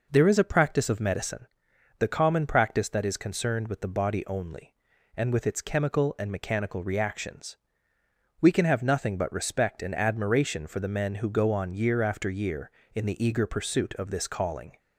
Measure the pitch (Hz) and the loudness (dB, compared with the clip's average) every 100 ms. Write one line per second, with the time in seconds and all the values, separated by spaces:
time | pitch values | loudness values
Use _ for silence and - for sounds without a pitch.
0 | _ 143 170 208 196 175 147 - - 110 | _ 6 6 6 4 4 4 2 0 0
1 | 104 92 - - - _ _ _ _ _ | 0 -2 -4 -10 -16 _ _ _ _ _
2 | 110 - 160 165 151 131 110 - 101 107 | -2 2 2 4 2 4 4 0 0 -2
3 | 101 - 104 - 120 113 107 98 95 98 | -2 -4 -6 -4 -2 -2 -4 -6 -4 0
4 | 101 101 - 95 85 78 - _ _ _ | 0 -2 -4 -6 -6 -12 -16 _ _ _
5 | _ - 123 120 110 - - 151 143 - | _ -4 0 0 0 -4 -4 -2 0 0
6 | 143 - 101 98 - 107 101 95 95 98 | 0 -2 -6 -6 -2 -2 -2 -4 -2 0
7 | 107 - - - - - _ _ _ _ | -2 -4 -12 -12 -18 -18 _ _ _ _
8 | _ _ _ _ 165 185 165 131 123 139 | _ _ _ _ 6 6 2 2 2 0
9 | 110 92 85 92 - - 113 - 87 - | 0 -2 -2 -2 -4 0 0 -2 -6 0
10 | 107 110 101 123 143 - 78 101 98 101 | 0 0 2 2 2 -4 -6 -4 -2 -2
11 | 101 101 110 110 107 101 92 95 113 120 | -2 -2 -2 2 2 0 -2 -2 0 2
12 | 107 104 101 95 101 73 69 _ _ 110 | 0 -2 -4 -2 -4 -4 -10 _ _ -4
13 | 107 - 117 117 107 104 - 135 92 - | -4 0 0 0 -2 -2 -2 -2 -2 -6
14 | 98 95 - - 90 73 67 _ _ | -6 -6 -6 -4 -4 -4 -12 _ _